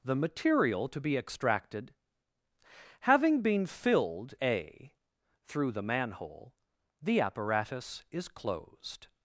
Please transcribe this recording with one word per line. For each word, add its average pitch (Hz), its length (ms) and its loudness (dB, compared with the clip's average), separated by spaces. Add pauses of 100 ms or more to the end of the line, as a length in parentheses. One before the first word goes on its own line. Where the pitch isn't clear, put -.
The 131 120 0
material 147 720 2
to 147 120 -8
be 143 160 -2
extracted 113 760 -2 (1080)
having 285 400 6
been 202 240 2
filled 117 760 0
A 117 520 -2 (500)
through 143 280 -2
the 104 100 -4
manhole, 107 720 -6 (480)
the 214 180 2
apparatus 107 920 -2
is - 160 -8
closed. - 800 -8 (160)